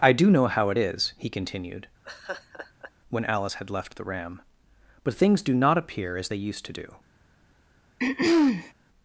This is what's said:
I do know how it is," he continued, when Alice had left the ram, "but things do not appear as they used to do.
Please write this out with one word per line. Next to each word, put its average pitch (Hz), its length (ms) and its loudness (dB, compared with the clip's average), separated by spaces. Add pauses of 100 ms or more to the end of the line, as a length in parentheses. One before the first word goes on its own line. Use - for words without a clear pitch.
I 131 100 8
do 170 180 6
know 131 160 6
how 104 240 0
it 104 80 0
is," 92 400 -2
he 117 120 -8
continued, 92 600 -8 (1200)
when 113 140 -2
Alice 101 300 -2
had 98 140 -12
left 98 260 -8
the - 80 -14
ram, 90 380 -8 (600)
"but 127 100 -2
things 196 300 4
do 135 100 0
not 135 240 4
appear 92 400 -6
as 92 120 -8
they 104 100 -6
used 101 300 -8
to - 60 -14
do. - 220 -14 (2000)